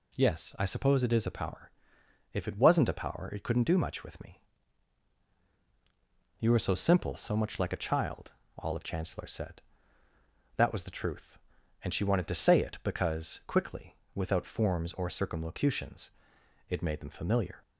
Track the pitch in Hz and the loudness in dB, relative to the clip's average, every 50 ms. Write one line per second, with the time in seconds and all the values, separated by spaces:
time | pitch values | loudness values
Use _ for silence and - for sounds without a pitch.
0 | _ _ _ - 135 110 82 - - - - - 101 - - 110 - 135 143 135 | _ _ _ 2 2 2 2 0 -6 -8 -4 -2 -2 -2 -2 0 2 2 4 4
1 | 123 110 117 113 - 107 - - 82 80 - - - - _ _ _ _ _ _ | 4 4 2 2 2 0 -4 -4 -6 -6 -6 -12 -18 -20 _ _ _ _ _ _
2 | _ _ _ _ _ _ - 104 - 107 98 98 120 156 175 170 131 95 - - | _ _ _ _ _ _ -8 -6 -6 -4 0 6 6 8 8 8 4 2 0 -2
3 | - 73 - - 87 - - 101 _ - 113 123 120 151 180 185 98 73 - - | -6 -6 -6 -6 -8 -8 -8 -6 _ 0 2 2 4 4 2 2 2 -2 -4 -8
4 | - - - - - - 85 _ _ _ _ _ _ _ _ _ _ _ _ _ | -12 -14 -14 -14 -16 -16 -18 _ _ _ _ _ _ _ _ _ _ _ _ _
5 | _ _ _ _ _ _ _ _ _ _ _ _ _ _ _ _ _ _ _ _ | _ _ _ _ _ _ _ _ _ _ _ _ _ _ _ _ _ _ _ _
6 | _ _ _ _ _ _ _ _ 113 113 120 113 - - 92 - - - 175 180 | _ _ _ _ _ _ _ _ 2 4 4 4 4 2 2 2 6 4 4 4
7 | - - 65 - - - 104 107 107 101 - - 92 87 95 - - - 147 143 | 2 -4 -6 -6 -4 -2 0 0 0 -2 0 -2 -2 -2 -2 -6 -2 -2 0 0
8 | 110 80 57 - - - _ _ _ _ _ - - 82 78 80 - - - 80 | 0 -2 -4 -8 -14 -20 _ _ _ _ _ -8 -6 -4 -4 -4 -4 -6 -6 -4
9 | 80 - - - 78 - - - 76 - - - _ _ _ _ _ _ _ _ | -6 -6 -8 -10 -8 -6 -6 -6 -6 -8 -10 -20 _ _ _ _ _ _ _ _
10 | _ _ _ _ _ _ _ _ _ _ _ - 117 117 - 98 - 92 - - | _ _ _ _ _ _ _ _ _ _ _ 2 2 2 2 -4 -6 -6 -8 -4
11 | - 87 76 - - - - - _ _ _ _ _ _ _ _ - 92 - - | -4 -4 -4 -6 -14 -20 -20 -20 _ _ _ _ _ _ _ _ -4 -4 -2 0
12 | 104 98 98 95 87 - 90 - - - 180 135 69 57 - - _ 104 - - | 2 2 2 2 2 0 -2 2 6 6 6 6 4 0 -6 -6 _ -4 -2 0
13 | 95 82 80 80 80 - - - _ - - 185 180 - - - - - _ _ | 0 0 0 -2 -4 -6 -10 -10 _ 0 0 0 0 0 -12 -12 -12 -14 _ _
14 | _ _ _ 98 92 - 101 90 - - - - 110 98 90 85 82 82 - - | _ _ _ -4 0 0 0 -2 -2 -4 -2 0 2 2 2 0 -2 -4 -4 -4
15 | 90 87 - - 101 - - 82 80 80 - - - 143 - - - - - - | -4 -4 -2 -2 -2 -2 -2 -6 -6 -6 -4 0 0 0 0 0 -8 -8 -8 -10
16 | - - _ _ _ _ _ _ _ _ _ _ _ _ 92 78 85 80 76 73 | -10 -10 _ _ _ _ _ _ _ _ _ _ _ _ -4 -2 0 -2 -2 -2
17 | 73 71 - - 87 85 110 120 95 - - - _ _ _ | -6 -12 -8 -6 -2 0 2 0 0 -2 -8 -16 _ _ _